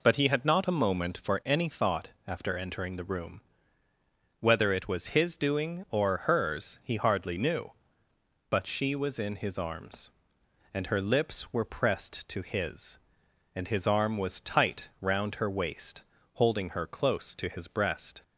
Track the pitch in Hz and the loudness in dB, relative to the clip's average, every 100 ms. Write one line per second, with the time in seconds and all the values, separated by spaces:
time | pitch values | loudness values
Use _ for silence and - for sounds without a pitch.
0 | 120 113 135 131 143 170 185 170 110 90 | 6 6 2 2 4 2 2 2 2 2
1 | 87 87 - 98 - 147 170 - 104 82 | 0 -4 -2 -2 0 0 0 0 0 0
2 | - _ - 87 - 90 92 90 92 90 | -4 _ -8 -6 -4 -4 -6 -6 -6 -6
3 | 87 92 85 90 _ _ _ _ _ _ | -4 -4 -4 -14 _ _ _ _ _ _
4 | _ _ _ _ 113 113 104 92 - 90 | _ _ _ _ 4 6 4 2 0 -4
5 | - 147 175 - 143 147 156 175 196 104 | 2 2 2 0 0 0 -2 -8 -2 2
6 | 101 92 - 170 85 76 - - - 110 | 2 2 2 2 0 -4 -6 -10 -4 2
7 | 117 98 90 87 139 160 - _ _ _ | 2 2 0 -2 -2 -2 -6 _ _ _
8 | _ _ _ _ _ 101 - - 139 139 | _ _ _ _ _ 0 0 -2 -2 0
9 | 143 127 104 101 104 92 82 80 - - | -2 -2 -4 -2 -4 -2 -4 -6 -10 -12
10 | - _ _ _ _ _ _ 98 95 101 | -14 _ _ _ _ _ _ -6 -2 0
11 | 98 131 160 - - 120 107 - 117 95 | 2 2 2 -6 -4 -4 -4 2 2 2
12 | - - - 98 - 104 87 - - - | -4 -8 -8 -8 -4 -2 -2 -6 -12 -12
13 | _ _ _ _ _ 92 90 104 107 104 | _ _ _ _ _ -8 -2 2 4 4
14 | 107 107 92 - - - 110 - - _ | 4 0 0 -2 2 2 2 0 -12 _
15 | 95 98 104 - 107 98 92 - - - | 0 2 0 -2 -2 0 -2 -2 -8 -8
16 | _ _ _ - 117 107 90 87 82 - | _ _ _ 2 4 4 -2 -4 -6 0
17 | 135 92 - - 87 - 82 - 101 80 | 0 0 -4 -6 -6 -6 -6 0 0 0
18 | - - _ | -8 -10 _